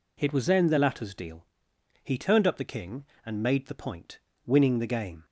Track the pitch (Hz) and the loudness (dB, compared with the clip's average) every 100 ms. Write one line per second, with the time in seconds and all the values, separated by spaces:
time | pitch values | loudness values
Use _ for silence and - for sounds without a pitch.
0 | _ _ 143 143 120 190 170 151 139 - | _ _ -2 0 2 4 4 4 2 -2
1 | 107 - 85 82 _ _ _ _ _ _ | -12 -10 -12 -12 _ _ _ _ _ _
2 | - 127 - 220 185 - 165 117 90 127 | -6 -4 2 4 4 0 -8 -8 -10 -12
3 | - _ - 107 117 135 135 - 135 85 | -14 _ -8 -2 0 0 -2 -8 -8 -8
4 | - - _ _ - 143 135 120 113 120 | -14 -20 _ _ 2 4 4 2 -2 -4
5 | 101 80 80 | -4 -10 _